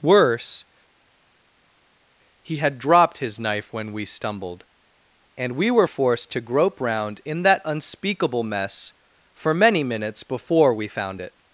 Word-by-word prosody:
Worse, 155 - +4 1.8
he 160 -1 -7
had 145 -3 -1
dropped 170 +6 +5
his 110 -2 -4
knife 105 -1 -4
when 110 -2 -8
we 105 -1 -6
stumbled, 95 -4 -5 0.7
and 125 -1 -4
we 185 - +1
were 230 -7 +5
forced 130 -7 0
to 125 - -1
grope 135 +9 0
round 110 -4 -3
in 155 +4 -6
that 195 0 +6
unspeakable 155 - -2
mess 100 -3 -3 0.4
for 155 - -1
many 195 -2 +5
minutes 110 -4 -4
before 155 +5 +2
we 110 -1 -5
found 95 -2 -7
it. 90 - -12
125 Hz, 140 wpm, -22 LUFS, 105-160 Hz, 1.8 s, that